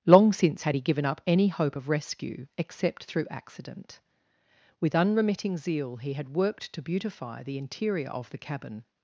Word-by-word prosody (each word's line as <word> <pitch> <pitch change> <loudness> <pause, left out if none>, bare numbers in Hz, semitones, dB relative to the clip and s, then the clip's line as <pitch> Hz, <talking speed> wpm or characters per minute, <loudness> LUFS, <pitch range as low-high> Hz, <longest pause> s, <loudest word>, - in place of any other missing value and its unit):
Long 190 +5 +11
since 180 -5 +2
had 150 -3 +1
he 140 - -1
given 150 +1 +1
up 135 - -1
any 185 +3 +6
hope 160 -6 0
of 140 -1 -8
rescue, 150 -1 -3
except - - -3
through - - -2
accident. - - -13 0.8
With 160 - +1
unremitting 205 +2 +3
zeal 145 -6 -3
he 140 +4 -6
had 140 0 -8
worked 195 +4 0
to 165 - -8
beautify 170 - -5
the 140 0 -6
interior 150 +5 -3
of 125 -1 -8
the - - -10
cabin. 120 -6 -9
155 Hz, 175 wpm, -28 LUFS, 140-185 Hz, 0.8 s, Long